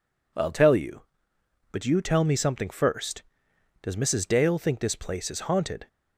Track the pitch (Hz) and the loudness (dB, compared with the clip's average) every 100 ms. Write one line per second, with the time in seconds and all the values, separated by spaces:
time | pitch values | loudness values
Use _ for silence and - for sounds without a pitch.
0 | _ _ _ - 80 - 151 120 67 - | _ _ _ -4 -4 6 6 6 0 -12
1 | _ _ _ _ _ _ _ - 123 175 | _ _ _ _ _ _ _ -6 0 0
2 | - 160 156 139 143 127 98 - 139 - | 2 2 2 2 0 -2 -6 0 0 0
3 | - - _ _ _ _ _ _ - 95 | -10 -12 _ _ _ _ _ _ -8 -4
4 | 135 113 92 117 156 170 165 127 110 - | -2 -2 2 2 2 0 -2 -2 -4 -4
5 | - 92 - - - 190 165 - - _ | -6 -8 -8 -10 -2 -2 -2 -8 -14 _
6 | _ | _